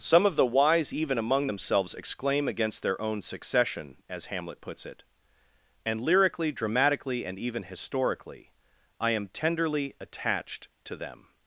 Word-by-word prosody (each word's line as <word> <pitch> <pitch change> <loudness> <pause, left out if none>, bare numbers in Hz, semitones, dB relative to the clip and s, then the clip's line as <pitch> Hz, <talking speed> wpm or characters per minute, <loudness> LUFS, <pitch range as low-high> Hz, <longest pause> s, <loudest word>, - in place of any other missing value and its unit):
Some 170 +4 +7
of 200 -5 +3
the 130 - +5
wise 145 +5 +4
even 140 -6 -1
among 135 +5 +1
themselves 95 -5 +1
'exclaim 140 +1 -1
against 110 -2 -1
their 95 - 0
own 110 -1 -2
succession,' 70 -7 -1
as - - -6
Hamlet - - -7
puts - - -8
it; - - -13 0.8
and 110 0 -1
lyrically, 170 +1 +4
dramatically, 130 +2 +1
and 95 +1 -6
even 120 +1 -4
historically, 95 +8 -4 0.5
I 115 +1 +2
am 110 -3 0
tenderly 155 - -1
attached - - -4 0.2
to - - -7
them." - - -11
130 Hz, 145 wpm, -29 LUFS, 110-150 Hz, 0.8 s, Some